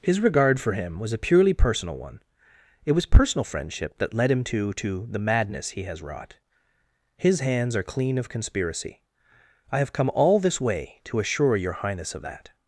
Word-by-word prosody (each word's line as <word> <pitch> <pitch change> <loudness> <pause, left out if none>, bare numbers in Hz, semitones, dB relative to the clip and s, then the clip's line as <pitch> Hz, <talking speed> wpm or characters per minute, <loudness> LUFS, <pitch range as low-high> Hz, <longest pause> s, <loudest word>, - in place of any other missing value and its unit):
His 180 0 +2
regard 140 - +5
for 115 -5 -1
him 90 -2 -6
was 110 0 -5
a 115 - -3
purely 185 - +6
personal 110 - -1
one. - - -14 0.6
It 145 - +3
was 175 +3 +2
personal 275 0 +5
friendship - - -7
that - - -3
led 120 +3 +3
him 125 -2 +2
to 105 -4 -2
to 95 -1 -5
the 105 - -5
madness 110 0 -1
he 95 - -8
has 80 -4 -9
wrought. 75 0 -13 0.8
His 185 0 +3
hands 125 -3 -1
are 95 - 0
clean 130 +2 -2
of 125 -3 -3
conspiracy. 100 -7 -5 0.7
I 135 - 0
have 140 -1 -1
come 135 -2 +1
all 200 +9 +5
this 185 -3 +1
way 120 -5 -4
to 115 - -4
assure 130 +5 +2
your 90 -3 -2
Highness 100 -2 -5
of - - -12
that." - - -13
115 Hz, 195 wpm, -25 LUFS, 100-140 Hz, 0.8 s, purely